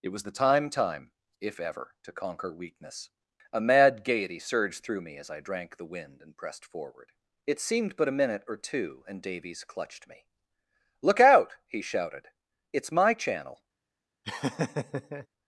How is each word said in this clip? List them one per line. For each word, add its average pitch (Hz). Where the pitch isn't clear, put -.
It 98
was 101
the 101
time 143
time, 80
if 101
ever, 78
to -
conquer 92
weakness. -
A 110
mad 127
gaiety 95
surged 104
through 101
me 78
as 73
I 76
drank 87
the -
wind 78
and 76
pressed -
forward. 65
It 147
seemed 226
but 156
a 135
minute 120
or 113
two 76
and 98
Davies 85
clutched -
me. -
"Look 202
out!" 247
he 104
shouted. 85
"It's -
my 185
channel." 82